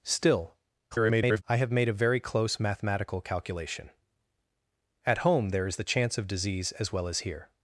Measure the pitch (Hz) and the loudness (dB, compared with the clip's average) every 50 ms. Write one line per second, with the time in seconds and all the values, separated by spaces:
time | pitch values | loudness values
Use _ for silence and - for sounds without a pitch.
0 | _ - - - - 170 135 90 82 - - _ _ _ _ _ _ _ - 120 | _ -4 -4 2 4 4 4 4 0 -8 -14 _ _ _ _ _ _ _ 0 2
1 | 113 110 113 113 113 123 110 101 - - 120 120 131 117 120 123 120 117 107 101 | 4 4 4 4 4 4 2 2 2 0 2 2 2 2 2 2 2 2 2 2
2 | 117 117 127 123 - - - 113 110 110 - - 110 104 101 - - 104 101 98 | 2 2 2 0 -2 -2 0 0 0 0 -2 -2 -2 -2 -2 -2 -2 -2 -2 -2
3 | 98 - - 92 - - 95 87 - - 92 85 80 76 - - - - _ _ | -2 -4 -6 -8 -4 -4 -4 -4 -4 -6 -6 -6 -6 -8 -10 -10 -12 -18 _ _
4 | _ _ _ _ _ _ _ _ _ _ _ _ _ _ _ _ _ _ _ _ | _ _ _ _ _ _ _ _ _ _ _ _ _ _ _ _ _ _ _ _
5 | _ 127 117 - - 175 180 139 107 95 95 95 92 95 92 - - - - 131 | _ 0 0 2 2 2 4 4 2 2 0 0 0 -2 -4 -4 -4 0 0 0
6 | 123 117 - - 104 92 101 92 92 101 95 92 90 - - - 110 - - 92 | 0 0 -2 -4 -4 -4 -4 -2 -2 -2 -2 -2 -4 -6 -4 -4 -4 -2 -2 -2
7 | 87 90 82 - - 95 78 76 - _ _ _ | -2 -2 -4 -4 -6 -6 -8 -8 -12 _ _ _